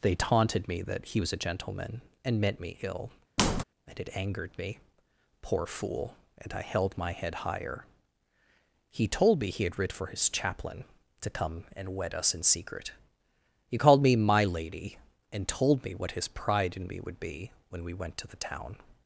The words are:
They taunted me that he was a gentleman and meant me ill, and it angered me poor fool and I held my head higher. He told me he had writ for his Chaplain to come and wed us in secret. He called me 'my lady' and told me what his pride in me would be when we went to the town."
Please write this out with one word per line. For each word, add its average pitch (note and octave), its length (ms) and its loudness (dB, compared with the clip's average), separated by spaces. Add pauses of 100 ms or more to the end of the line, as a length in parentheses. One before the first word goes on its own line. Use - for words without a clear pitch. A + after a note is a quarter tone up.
They F#2+ 140 4
taunted A2 560 2
me F2+ 140 -4
that - 240 -6
he A2 140 0
was E2 120 -2
a - 100 -6
gentleman G2 580 -6 (220)
and A#2 180 0
meant G2+ 200 0
me F2 200 -8
ill, F#2 300 -6 (760)
and - 100 -14
it G2+ 160 -6
angered F#2+ 440 -4
me F#2+ 220 -6 (640)
poor E2 240 0
fool - 500 -6 (240)
and - 140 -10
I - 80 -4
held F#2+ 340 0
my F2 160 -2
head F2 220 -6
higher. - 500 -6 (1040)
He A2 180 0
told G3+ 320 4
me G2+ 100 -2
he - 140 -2
had E2+ 140 -2
writ F#2+ 140 0
for - 160 -6
his - 220 -2
Chaplain - 540 -6 (360)
to - 100 -4
come E2 340 -4 (120)
and F#2+ 200 -8
wed F2 180 -4
us E2+ 200 0
in E2 80 -8
secret. - 500 -2 (760)
He A#2+ 120 -2
called C#3+ 240 10
me C3 140 8
'my G#2 300 8
lady' E2+ 520 -4 (340)
and G2+ 140 -4
told C3+ 380 4
me F#2+ 100 -6
what F2+ 180 -4
his - 160 -4
pride G2 500 0
in F#2 80 -6
me F2+ 140 -6
would F2+ 220 -8
be E2+ 320 -8 (180)
when F2 140 -8
we F2 100 -6
went F2+ 240 -8
to - 100 -10
the - 80 -14
town." - 420 -8 (280)